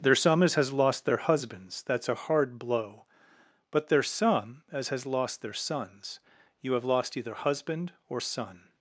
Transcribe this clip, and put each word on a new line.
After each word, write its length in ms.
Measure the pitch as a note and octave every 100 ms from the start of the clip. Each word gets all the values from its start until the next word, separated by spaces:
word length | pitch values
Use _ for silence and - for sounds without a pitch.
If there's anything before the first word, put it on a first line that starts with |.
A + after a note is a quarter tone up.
There's 200 | C#3+ C3+
some 220 | E3+ D#3+
as 120 | F3+
has 180 | D#3 C3+
lost 320 | C#3 C3+ C3+
their 140 | - B2
husbands; 640 | - D#3 A#2+ G2 F#2 -
that's 260 | - B2 -
a 60 |
hard 440 | A#2 - D#3 C3+ A#2+
blow; 460 | A#2+ A#2 G#2 G#2+ _ _ _ _ _ _ _
but 200 | D3+ -
there's 200 | D3+ -
some 520 | - A3+ D#3 G#2 C3+ _
as 160 | C#3+ B2+
has 180 | C3+ C3
lost 360 | C3 B2+ -
their 100 | A2
sons. 680 | - - D3+ F#2+ G2 - - _ _ _ _
You 100 | C3
have 140 | B2+ B2+
lost 320 | B2+ - C3
either 160 | A2+
husband 580 | G#2 D3 C#3+ - D#3+ F3 _ _
or 140 | B2
son.' 480 | - - G#2 F2+ _ _